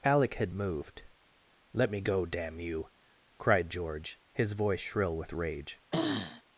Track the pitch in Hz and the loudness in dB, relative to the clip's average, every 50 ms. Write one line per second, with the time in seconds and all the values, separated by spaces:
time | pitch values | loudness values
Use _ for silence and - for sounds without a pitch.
0 | - 139 143 147 135 113 - - 113 90 87 98 104 95 82 73 71 - - - | 4 6 6 6 4 4 2 -2 -2 -2 0 -2 -2 -2 -2 -4 -6 -8 -14 -20
1 | - - - _ _ _ _ _ _ _ _ _ _ _ - 113 127 107 104 101 | -20 -20 -20 _ _ _ _ _ _ _ _ _ _ _ 0 0 2 2 0 0
2 | 95 110 98 92 87 85 87 87 85 80 80 82 85 85 82 80 78 - _ _ | 0 2 2 2 2 0 -2 -4 -4 -6 -6 -6 -4 -4 -4 -4 -6 -8 _ _
3 | _ _ _ _ _ _ _ _ - 120 104 92 85 82 - 90 87 80 76 78 | _ _ _ _ _ _ _ _ 4 4 6 6 4 0 -4 -6 -4 -4 -6 -6
4 | 80 - - - _ _ _ - 117 104 107 104 104 104 95 87 - - - 107 | -8 -10 -14 -14 _ _ _ 0 0 0 2 0 2 2 2 0 -2 -2 0 0
5 | 98 87 80 80 76 - - 82 85 80 78 71 73 - - - _ _ - 165 | 2 2 0 -2 -4 -4 -2 -2 -2 -2 -2 -4 -8 -12 -14 -16 _ _ -2 0
6 | - 101 - 107 92 80 - - _ _ _ | 0 0 0 -2 -4 -8 -12 -18 _ _ _